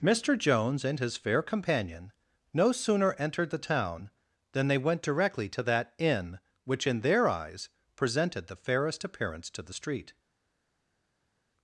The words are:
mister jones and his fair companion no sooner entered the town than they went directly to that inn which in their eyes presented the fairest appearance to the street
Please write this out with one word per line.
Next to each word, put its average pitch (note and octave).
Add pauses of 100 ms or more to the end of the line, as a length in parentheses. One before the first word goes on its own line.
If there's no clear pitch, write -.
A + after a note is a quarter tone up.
mister A3+
jones C3
and C3
his A#2+
fair A#2+
companion G#2 (420)
no F#3
sooner G3+
entered D#3
the D#3
town G2 (440)
than C#3
they C#3
went D#3+
directly D3+
to -
that A#2
inn G2 (260)
which C3
in A#2+
their F#3
eyes E2+ (260)
presented C3+
the A2+
fairest C#3
appearance F2+
to -
the F2+
street A2+ (1500)